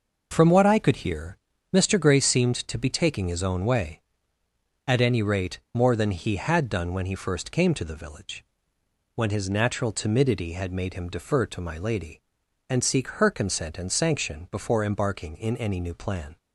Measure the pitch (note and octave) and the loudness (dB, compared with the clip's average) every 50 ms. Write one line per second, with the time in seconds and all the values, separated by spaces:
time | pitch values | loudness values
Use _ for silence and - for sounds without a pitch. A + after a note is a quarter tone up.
0 | _ _ _ _ _ _ - - E3 E3 F3 F#3+ G3 G3+ G#3+ A3 - D3+ B2 - | _ _ _ _ _ _ 4 6 6 8 8 8 8 6 4 6 4 2 2 2
1 | - F#2 E2 D2+ E2 F2 F#2 _ _ _ _ _ _ _ - F#3+ F3 - - G3 | -2 -4 -4 -4 -8 -12 -16 _ _ _ _ _ _ _ 2 2 4 4 2 4
2 | D#3 D3+ C#3 C#3 - - - C3 B2 B2 A#2+ - - - - A2+ B2 C3 - - | 6 6 6 6 4 4 2 4 2 2 0 -2 -4 -8 -6 -4 -2 -2 -2 0
3 | F3 D#3+ - - F#2+ F2 F2 E2+ F#2+ F#2+ F#2 F2+ F#2 A2+ B2+ A#2 F2+ D#2 D#2+ _ | 0 0 0 -2 -4 -2 -2 -2 -2 -2 -2 0 0 0 0 0 -2 -4 -10 _
4 | _ _ _ _ _ _ _ _ _ _ _ _ _ _ _ _ _ - B2+ A#2 | _ _ _ _ _ _ _ _ _ _ _ _ _ _ _ _ _ 0 2 2
5 | B2 A#2+ B2 A#2 G#2 G2+ G#2 G2 F#2 F2 - - _ _ - A#2 B2 B2+ A#2+ A2 | 4 2 2 2 2 0 0 0 -2 -4 -8 -12 _ _ 0 2 4 4 4 4
6 | G#2+ G#2 F#2+ E2+ - A2+ G#2 F2+ - - E3 F3 D3 G#2+ - F2+ F2 F2 F2+ F#2 | 2 0 0 -2 -2 -4 -4 -2 -2 0 0 0 0 0 -2 -4 -2 -2 -4 -4
7 | F#2 F#2 F#2+ - - G2 F#2 E2 - - - D3+ F3+ F#3 D3+ - F2 D#2+ D#2+ D2+ | -4 -4 -6 -6 -4 -6 -6 -6 -6 -4 -2 2 2 2 2 0 -4 -8 -8 -12
8 | E2 D#2+ D2+ - - - - - _ _ _ _ _ _ _ _ _ _ _ _ | -12 -14 -16 -16 -16 -16 -16 -16 _ _ _ _ _ _ _ _ _ _ _ _
9 | _ _ _ - A#2 G#2+ G2+ G#2+ F#2+ F#2+ G2 G#2 A2+ B2 - - C3 A2+ - - | _ _ _ -2 -2 0 0 -2 -2 0 2 2 2 2 0 -2 -4 -4 -4 -4
10 | - G#2+ G#2+ B2 C#3 C3+ G#2+ - F2 E2 E2 F2+ F#2+ F2+ F2+ F#2 F#2 F2+ - F#2 | -2 0 2 4 4 2 2 -2 -4 -8 -6 -6 -6 -6 -4 -4 -4 -4 -6 -8
11 | F2 F2+ - E2+ - - D3 C3+ G#2+ - - - F2+ E2 D#2+ D#2+ F2+ A2+ A#2 G2+ | -8 -8 -8 -10 -4 -2 0 0 0 -2 -4 -8 -8 -8 -8 -6 -4 -4 -4 -4
12 | E2 D#2 - _ _ _ _ _ _ _ _ _ _ _ C3 B2 - - - C3+ | -6 -10 -16 _ _ _ _ _ _ _ _ _ _ _ -2 0 0 2 0 0
13 | B2 - - - G#3+ G#3+ - - G#2+ F#2 - - E2 D#2+ - - F2+ F#2 - - | -2 -2 0 2 2 2 2 0 -2 -2 -2 -4 -6 -8 -8 -8 -6 -4 -2 0
14 | E3 E3 D3+ - - - D#2+ D2+ F2+ - - G#2+ - - A#2+ G#2+ G#2+ G#2 G#2 G2 | 0 0 0 0 -2 -6 -6 -10 -12 -10 -10 -8 -2 0 0 0 2 0 0 0
15 | G2+ G2+ G2 - - D#2+ D#2 - A2+ A2 A#2+ - A#2 G#2 G2 F2+ F2 E2+ E2 - | 0 -2 -2 -6 -10 -12 -10 -6 -4 -4 -4 -2 -2 -4 -2 -2 -4 -6 -8 -6
16 | - A2 G2 F2 D#2 D2 D#2 _ _ _ | -6 -6 -4 -4 -6 -10 -16 _ _ _